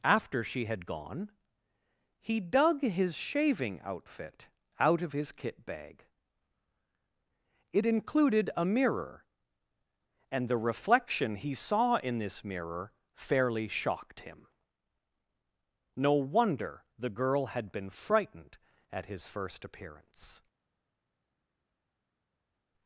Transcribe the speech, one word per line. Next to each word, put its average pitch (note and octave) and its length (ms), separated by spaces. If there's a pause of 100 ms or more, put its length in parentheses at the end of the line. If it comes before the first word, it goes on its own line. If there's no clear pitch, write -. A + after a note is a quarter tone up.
After C#3 400
she A#2+ 220
had G2+ 200
gone F2+ 460 (920)
he A3+ 160
dug C#4 420
his F#3 340
shaving F3+ 680
outfit - 640 (320)
out D#3+ 220
of E3 100
his C#3+ 200
kit - 340
bag. D2+ 400 (1700)
It G3 100
included A3 720
a E3+ 80
mirror E3+ 600 (1040)
and B2+ 180
the A#2+ 100
reflection A#2 760
he C3+ 180
saw A3+ 440
in B2 220
this G2+ 240
mirror F2+ 500 (200)
fairly A#2+ 540
shocked - 540
him. - 260 (1500)
No C#3+ 180
wonder C#3 720 (120)
the A#2+ 120
girl C3 380
had A2 240
been G2 180
frightened F#2 680 (340)
at F#2+ 160
his G2 200
first - 380
appearance. - 760 (2500)